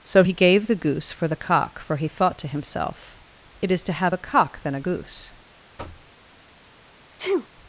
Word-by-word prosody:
So 190 -1 +7
he 185 +1 +3
gave 185 +4 +6
the 230 -2 +2
goose 155 -2 0
for 165 - -3
the 160 - -2
cock, 170 +2 0
for 155 - -4
he 155 +2 -3
thought 180 +3 0
to 155 - -6
himself 145 0 -6 0.4
"It 200 - -1
is 185 -3 +1
to 185 - -2
have 180 +2 +1
a 185 - -1
cock - - +1
than 145 -3 -4
a 135 - -5
goose." 180 +6 -5
175 Hz, 170 wpm, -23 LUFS, 155-185 Hz, 0.4 s, So